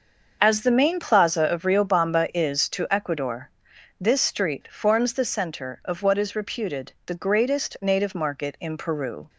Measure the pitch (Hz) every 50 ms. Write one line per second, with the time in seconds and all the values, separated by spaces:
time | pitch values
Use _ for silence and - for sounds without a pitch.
0 | _ _ _ _ _ _ _ _ 208 214 214 214 - 254 240 247 277 320 359 359
1 | - - 233 202 180 165 - 170 156 - 175 165 - 185 190 202 202 196 196 175
2 | 165 165 165 165 165 - - 175 165 143 143 143 - - - - 175 - 196 208
3 | - - 165 143 135 123 117 127 - - _ _ _ _ - - - _ _ _
4 | 180 214 269 269 - - - - 196 165 143 - _ - - - - 208 214 226
5 | 247 240 - - 247 - - 220 185 170 156 - 135 127 127 _ - - 175 175
6 | 202 196 196 202 208 196 - 214 208 - - - 220 180 147 135 131 - _ _
7 | _ - 180 175 - 196 202 214 233 247 277 285 - - - - 196 196 190 196
8 | 202 190 - 175 156 147 143 - 143 143 - _ 170 160 156 151 - 170 156 151
9 | 143 190 180 151 156 - _